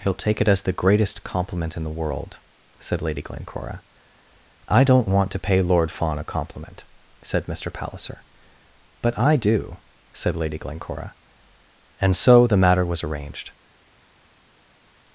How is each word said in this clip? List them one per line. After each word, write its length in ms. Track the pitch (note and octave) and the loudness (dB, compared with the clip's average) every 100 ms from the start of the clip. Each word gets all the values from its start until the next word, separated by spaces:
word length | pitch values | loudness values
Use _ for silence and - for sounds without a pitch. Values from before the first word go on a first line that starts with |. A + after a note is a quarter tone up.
"He'll 100 | G2+ | -2
take 260 | F#2 - G#2+ | -2 -2 0
it 60 | G#2 | 2
as 160 | G2 | 2
the 80 | - | 0
greatest 520 | F2+ F#2 G#2 G#2 - | 0 2 4 2 -2
compliment 540 | - F#2 F2+ F2+ E2 D#2+ | -4 -4 -2 -4 -4 -4
in 60 | |
the 140 | D#2 D#2+ | -6 -4
world," 420 | D#2 C#2+ - - _ _ _ _ | -4 -4 -8 -14 _ _ _ _
said 240 | - - | -6 -4
Lady 180 | D#2+ D#2 | -2 -4
Glencora. 640 | - - F2 - - - _ _ _ _ _ _ _ _ - | -8 -12 -10 -10 -8 -10 _ _ _ _ _ _ _ _ 0
"I 160 | A2 | 4
don't 240 | C3+ B2+ A2+ | 6 4 4
want 220 | G2 F#2+ | 2 2
to 80 | G2 | -2
pay 220 | - F#2+ | 0 2
Lord 300 | F2 F2+ D#2+ | 4 2 2
Fawn 260 | - D#2+ D2+ | -2 -2 -2
a 60 | |
compliment," 600 | D2+ D#2 D2 - - - - - _ _ | -4 -6 -6 -10 -14 -16 -20 -20 _ _
said 260 | - F2 F2 | -4 -4 -2
Mister 220 | E2 - | -8 -8
Palliser. 540 | - - - - - _ _ _ _ _ _ _ _ | -8 -10 -10 -12 -12 _ _ _ _ _ _ _ _
"But 140 | A#2+ G2 | -2 2
I 180 | B2 | 2
do," 420 | D3+ G2+ A2 - - _ _ _ | 4 2 2 -2 -14 _ _ _
said 240 | - F2+ | -4 -2
Lady 220 | E2+ D#2+ D#2+ | -2 -4 -4
Glencora. 560 | D2 D#2 - D#2 D#2 _ _ _ _ _ _ _ _ _ | -8 -10 -8 -10 -10 _ _ _ _ _ _ _ _ _
And 180 | F#2+ F#2 | 0 4
so 300 | - B2 A#2+ | 6 6 6
the 100 | G2 | 4
matter 260 | F#2 F2+ | 4 4
was 200 | F2 F2 | 2 -2
arranged. 480 | D#2 D2+ C#2+ - - _ _ _ _ _ _ _ _ _ _ _ _ _ _ _ _ | -4 -6 -8 -12 -16 _ _ _ _ _ _ _ _ _ _ _ _ _ _ _ _